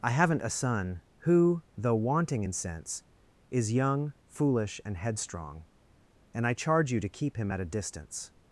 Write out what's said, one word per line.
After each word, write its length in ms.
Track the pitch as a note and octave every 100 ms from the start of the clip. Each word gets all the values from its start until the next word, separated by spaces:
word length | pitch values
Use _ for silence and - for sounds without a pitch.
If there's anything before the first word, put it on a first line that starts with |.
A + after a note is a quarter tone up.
I 80 | A#2
haven't 300 | C3 F3 D#3
a 80 | A2+
son, 540 | - B2+ A2+ F#2 F2 _ _
who, 440 | - F3 F3 E3+ - -
though 180 | A#2+
wanting 480 | A2+ A2+ D3+ E3 B2
in 120 | G2
sense, 500 | F#2 F#2 E2 - - _ _ _ _ _
is 240 | B2+ G#2+
young, 400 | A#2+ C3+ C#3 D3 - _
foolish, 540 | - D3 A#2+ G#2 - G#2
and 100 | F#2
headstrong, 720 | A#2 G#2+ - F2 D2+ D#2 D#2+ _ _ _ _ _ -
and 140 | A2+ A#2+
I 60 |
charge 380 | A#2+ D#3+ D#3+ C#3+
you 80 | A#2
to 100 | G2+
keep 260 | - D3 -
him 160 | G2+
at 100 | F#2+
a 60 | F2
distance." 680 | G#2+ - D#2+ D2 - - _ _